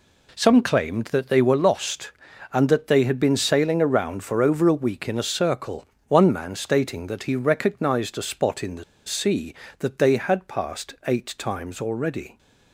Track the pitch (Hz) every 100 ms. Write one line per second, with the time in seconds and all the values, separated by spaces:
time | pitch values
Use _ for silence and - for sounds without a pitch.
0 | _ _ _ - 226 247 - 135 80 104
1 | 113 135 127 131 123 139 180 - - -
2 | - _ - - - 131 135 151 - 139
3 | 127 131 139 135 - 143 156 165 156 127
4 | 85 95 - 113 135 156 170 151 127 95
5 | - 113 - - 175 131 - 85 - _
6 | _ 151 185 87 85 98 - 139 135 85
7 | 90 107 - 131 131 151 202 - 151 127
8 | 107 - - - 110 - 98 87 85 _
9 | - - 202 143 80 - - - 135 -
10 | 139 131 - 190 - - 78 - - -
11 | - 123 - - 120 92 87 90 113 113
12 | 160 120 - _ _ _ _